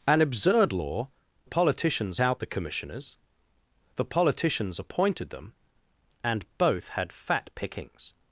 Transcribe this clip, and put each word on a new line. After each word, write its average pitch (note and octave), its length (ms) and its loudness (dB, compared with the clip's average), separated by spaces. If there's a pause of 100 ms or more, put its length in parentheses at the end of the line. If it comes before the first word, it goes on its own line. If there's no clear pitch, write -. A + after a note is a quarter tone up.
An D#3 140 6
absurd D#3+ 520 4
law F2 360 -2 (360)
politicians C#3 760 0
out B2+ 200 2
the A2 60 -6
commissioners, E2 720 -8 (760)
the B2+ 80 0
politicians D3+ 720 0
appointed F3+ 520 -2
them, C2+ 240 -14 (720)
and A2+ 200 -2 (140)
both A#2 320 0
had F2+ 220 -4
fat - 420 -4
pickings. - 600 -10 (180)